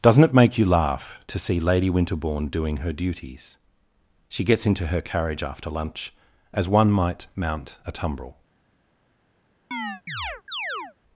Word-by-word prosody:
Doesn't 120 +6 +10
it 160 - +4
make 125 -1 +8
you 110 - +5
laugh 80 -7 +1
to - - -5
see 85 - +1
Lady 90 +2 +2
Winterbourne 80 -4 -1
doing 75 +1 -3
her 85 +5 -4
duties? 85 -5 -7 0.7
She - - -3
gets 115 -1 +4
into 100 -5 +1
her 85 0 -1
carriage 80 -4 -3
after - - -8
lunch 80 0 -7 0.4
as 95 -1 -1
one 105 +1 +6
might 90 -4 0
mount 80 -7 -5
a - - -9
tumbril. 70 -3 -7
85 Hz, 135 wpm, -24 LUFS, 80-100 Hz, 0.7 s, Doesn't